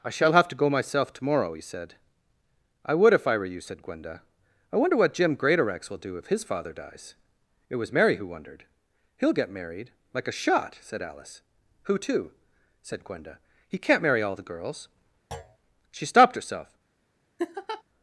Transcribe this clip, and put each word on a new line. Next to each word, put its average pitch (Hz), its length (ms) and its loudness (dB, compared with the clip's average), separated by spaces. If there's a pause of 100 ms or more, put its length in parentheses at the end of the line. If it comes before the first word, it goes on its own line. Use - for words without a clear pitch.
"I 120 60 -6
shall 160 240 4
have 170 140 8
to - 80 -10
go 143 140 2
myself 139 440 0
tomorrow," 127 400 0
he 80 80 -12
said. 85 340 -12 (880)
"I 147 120 0
would 208 180 8
if 175 140 2
I 117 100 2
were 98 80 -2
you," 90 160 -8
said - 220 -14
Gwenda. 80 400 -12 (480)
"I 185 60 0
wonder 320 200 4
what 180 160 4
Jim 160 240 2
Greatorex 135 540 0
will 95 80 -10
do 92 180 -8
if 85 100 -12
his 220 160 -2
father 85 300 -6
dies." - 400 -16 (540)
It 127 80 -6
was 113 160 -4
Mary 165 240 2
who 101 100 -10
wondered. 73 400 -16 (520)
"He'll 285 160 2
get 113 180 -2
married, 92 400 -12 (220)
like 127 140 -4
a - 120 -8
shot," - 400 0
said 104 220 -10
Alice. 73 400 -14 (420)
"Who 196 140 0
to?" 165 340 -2 (500)
said - 220 -12
Gwenda. 80 360 -14 (280)
"He 190 100 -8
can't 220 240 2
marry 131 200 2
all 98 140 -4
the - 160 -14
girls" 95 360 -10 (1040)
She - 160 -10
stopped 247 300 6
herself. 92 380 -10 (1300)